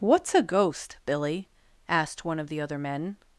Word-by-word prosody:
What's 335 - +5
a 370 - +9
ghost, 190 - +1
Billy?" 145 +6 -1 0.4
asked 160 -3 +1
one 165 -2 -2
of 150 - -6
the 155 -1 -4
other 145 0 -5
men. 145 +8 -5
160 Hz, 175 wpm, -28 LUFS, 145-195 Hz, 0.4 s, a